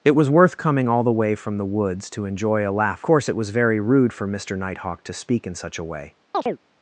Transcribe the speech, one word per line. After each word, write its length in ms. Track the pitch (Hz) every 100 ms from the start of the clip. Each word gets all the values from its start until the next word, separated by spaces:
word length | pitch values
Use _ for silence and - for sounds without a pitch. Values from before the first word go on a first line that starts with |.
It 120 | 147
was 160 | 147 139
worth 260 | 151 180 -
coming 320 | 160 139 123
all 140 | 120
the 80 | 120
way 240 | 113 107
from 220 | 107 110 101
the 80 |
woods 440 | 98 104 101 92 -
to 140 | -
enjoy 420 | 98 95 110 107 101
a 60 |
laugh 320 | 98 107 92
course 260 | - 156 127
it 80 | 101
was 140 | 104
very 280 | 113 117 107
rude 320 | 104 135 120
for 160 | - 98
Mister 300 | 101 - 98
Nighthawk 460 | 95 92 92 85
to 100 | -
speak 320 | 87 - 120
in 80 | 95
such 240 | 87 85 -
a 80 |
way. 300 | 82 78 73 _ _ 370 254 160 _ _